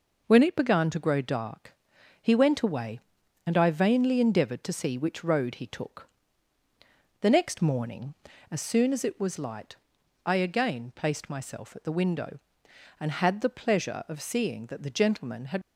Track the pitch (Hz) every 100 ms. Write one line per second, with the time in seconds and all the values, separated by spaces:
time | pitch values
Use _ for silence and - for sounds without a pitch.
0 | _ _ _ 233 320 - 247 175 160 156
1 | 156 143 127 131 110 - - _ _ _
2 | _ _ - 226 277 294 220 139 113 113
3 | _ _ _ _ - 170 170 156 196 247
4 | 254 254 233 185 120 123 - 170 151 127
5 | 160 - 165 156 123 - 120 - - -
6 | - _ _ _ _ _ _ _ _ _
7 | _ _ 208 302 349 - 160 127 117 -
8 | 135 - - - _ 156 - 233 254 269
9 | 240 - 190 165 131 107 - - _ _
10 | _ _ - 185 185 214 247 123 120 -
11 | 156 147 - 139 - - 107 - - 165
12 | 185 160 - 139 _ _ _ - - _
13 | 151 143 185 208 247 - - 196 123 -
14 | - 151 - 233 208 110 117 - 143 127
15 | 214 208 127 113 131 190 -